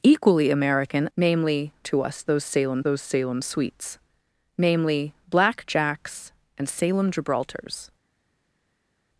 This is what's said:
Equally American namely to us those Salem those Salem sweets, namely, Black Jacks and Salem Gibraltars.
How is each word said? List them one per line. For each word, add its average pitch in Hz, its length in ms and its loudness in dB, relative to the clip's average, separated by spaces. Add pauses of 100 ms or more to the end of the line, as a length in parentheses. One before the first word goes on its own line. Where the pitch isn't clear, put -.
Equally 180 460 6
American 143 680 2
namely 160 560 0 (120)
to 139 180 0
us 135 240 -6
those 147 220 0
Salem 135 400 -2
those 139 220 -2
Salem 127 420 -4
sweets, - 560 -6 (580)
namely, 160 560 0 (160)
Black 196 380 2
Jacks - 640 -4 (260)
and 139 100 -6
Salem 190 440 -2
Gibraltars. - 800 -6 (1300)